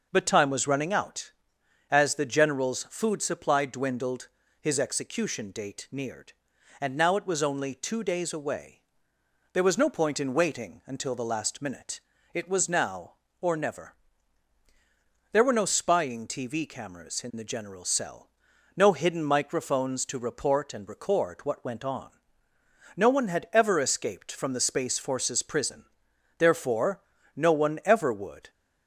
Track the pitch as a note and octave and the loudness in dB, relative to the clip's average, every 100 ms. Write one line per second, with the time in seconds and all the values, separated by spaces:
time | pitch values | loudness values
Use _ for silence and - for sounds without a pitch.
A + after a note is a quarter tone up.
0 | _ F#3+ F#3+ F#3 C#3+ C3+ C#3 C#3 D#3 G3+ | _ 0 4 4 4 2 0 0 2 -2
1 | - - - _ _ _ _ _ _ C#3+ | -2 -12 -16 _ _ _ _ _ _ 4
2 | C#3+ - C3+ C#3+ D3+ C#3 C3 B2 - - | 4 0 0 4 4 4 -2 -4 -10 -2
3 | A3 F#3+ - E3+ - C#3+ C#3+ B2 C3+ B2 | -2 0 -4 -4 2 2 0 -2 -4 -2
4 | B2+ B2+ - _ _ _ D#3 C#3 B2 - | -4 -6 -12 _ _ _ -2 0 -2 -4
5 | C3 - G#3+ - G#2 G2+ G2+ - - C3+ | -6 -4 -4 -4 -8 -8 -10 -12 -12 -8
6 | C3 C#2+ - _ _ _ _ - C#3 C3+ | -8 -12 -20 _ _ _ _ -8 -6 2
7 | E3+ G3+ F#3 D#3 D3 C#3 C#3 B2+ - A3+ | 4 4 0 0 0 -2 -6 -8 -6 -4
8 | G3 F3+ F3 D#3+ C#3+ G#2 C#2+ _ _ _ | -2 -4 -4 -6 -4 -6 -8 _ _ _
9 | _ _ _ _ _ F#3 F#3 F3 D4+ - | _ _ _ _ _ 2 2 4 0 2
10 | D#3 C#3+ C#3 B2+ E3+ B2+ G2+ E2 - C3+ | -2 0 0 2 2 0 -12 -14 -12 -8
11 | C#3 B2 A#2 A2 G#2 - C#3 A#2+ - - | -6 -4 -2 -2 -4 -6 -8 -8 -14 -16
12 | _ _ _ E3+ E3+ F#3+ F3 F3 A#2 F#2 | _ _ _ -8 -2 -2 2 0 0 -4
13 | E2+ _ _ _ F3+ D#3+ D3 - D#2+ _ | -14 _ _ _ -2 -2 -4 -8 -18 _
14 | _ _ _ _ _ _ _ _ _ _ | _ _ _ _ _ _ _ _ _ _
15 | _ _ _ G3+ C4 A#3 F#3+ - - F3 | _ _ _ 2 4 2 2 0 4 2
16 | D3 A#2 A2 - B2 D#3 D3 C3 G2+ E2+ | 2 -6 -8 -8 -4 -4 -6 -10 -12 -14
17 | D#2 - B2 A2+ G#2+ A#2+ G#2 F#2+ F#2 - | -10 -10 -8 -12 -8 -8 -8 -10 -4 -2
18 | F2 A#1+ _ _ _ _ _ - G3+ D3 | -4 -12 _ _ _ _ _ 4 4 6
19 | F3 E3+ D3+ C#3+ C#3+ E3 - C3+ C3 B2+ | 0 0 2 2 2 -4 0 -2 0 -4
20 | - C3+ A#2 - C#3+ C#3 D3 A2+ G2 G#2 | -6 -6 -6 -2 0 0 -2 -14 -14 -10
21 | - G3 F#2+ F2 C#3+ C3+ - A#2 C3+ B2+ | -2 0 0 -4 -6 -6 -8 -6 -6 -6
22 | - _ _ _ _ _ _ _ - - | -10 _ _ _ _ _ _ _ -18 2
23 | A3 C#4 A3+ E3+ - A3 G#3+ E3+ C3 - | 4 4 0 -4 4 4 6 2 2 -2
24 | B2 F2+ - - C#3 B2 - C#3+ B2+ - | -4 -8 -14 -6 -4 -2 0 -2 -2 -4
25 | - B2+ - B2 - D#3 - - _ _ | -2 -2 -2 -4 -2 -4 -4 -8 _ _
26 | _ _ _ _ E3 D#3+ C3 A2 D#3 F#3 | _ _ _ _ 4 4 0 0 0 -2
27 | _ _ _ - E3 D3+ D3+ D#3 F#3 A3 | _ _ _ 2 4 4 2 0 4 4
28 | C#3+ G#2 F#2 C#2 - _ _ _ | 4 -2 -8 -12 -20 _ _ _